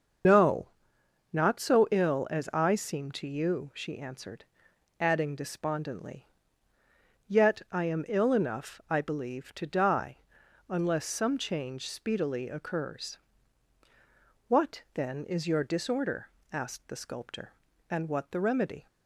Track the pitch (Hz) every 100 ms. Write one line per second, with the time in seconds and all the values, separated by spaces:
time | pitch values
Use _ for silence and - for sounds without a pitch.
0 | _ _ 185 208 165 - - _ _ _
1 | _ _ _ 156 165 - - 240 220 196
2 | 175 135 - 156 - 160 165 208 - 151
3 | 139 - 143 143 165 165 143 - - 117
4 | 131 131 - 110 - _ _ _ _ _
5 | 165 160 151 143 139 - 156 151 147 113
6 | 123 131 _ _ _ _ _ _ _ _
7 | _ _ _ 202 214 - - 180 170 160
8 | 156 202 233 247 143 113 - - _ 156
9 | 147 151 123 127 - - 151 185 196 147
10 | - - _ _ _ _ - 180 170 160
11 | - - 226 277 - 160 127 131 - -
12 | - 220 147 127 127 151 - 170 135 -
13 | - - _ _ _ _ _ _ _ _
14 | _ _ _ _ _ 247 311 - _ -
15 | 131 139 - 175 160 156 135 170 - 254
16 | 262 - - _ _ - - - - -
17 | - 123 - - - _ _ _ _ 170
18 | 165 143 - 180 208 262 190 - _ _